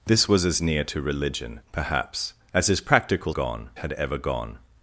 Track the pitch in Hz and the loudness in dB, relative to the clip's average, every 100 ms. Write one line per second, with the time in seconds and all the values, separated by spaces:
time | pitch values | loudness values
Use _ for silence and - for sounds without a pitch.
0 | - 110 - 101 90 80 82 76 73 80 | 4 2 6 4 4 2 2 0 0 -2
1 | 69 71 71 65 60 57 _ - 76 71 | -2 -2 -2 -4 -10 -14 _ -6 -2 -2
2 | - - - _ _ 92 90 92 - 131 | -4 -8 -10 _ _ 0 2 0 4 2
3 | - 92 82 76 64 57 55 - 76 69 | 4 -2 0 -2 -4 -4 -12 -10 -8 -4
4 | 71 71 71 62 57 57 - _ | -4 -2 -2 -4 -6 -12 -20 _